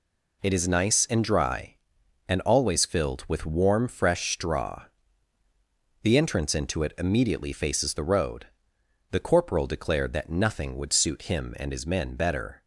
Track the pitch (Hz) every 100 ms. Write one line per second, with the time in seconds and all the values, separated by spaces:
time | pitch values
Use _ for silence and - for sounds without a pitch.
0 | _ _ _ _ 98 92 90 87 98 -
1 | - 113 110 98 67 57 - _ _ _
2 | _ _ - 95 - 127 117 80 - 87
3 | 73 64 - 78 80 80 95 104 123 -
4 | 92 87 - - 87 73 50 50 - _
5 | _ _ _ _ _ _ _ _ _ _
6 | 107 127 160 92 76 78 71 80 76 -
7 | 90 110 120 82 71 69 76 67 - -
8 | 76 98 67 58 - _ _ _ _ _
9 | _ 95 - 170 175 87 69 73 - 76
10 | 65 78 - 82 110 - 69 65 69 -
11 | - 73 - 85 62 57 69 65 71 92
12 | 64 62 85 71 50 -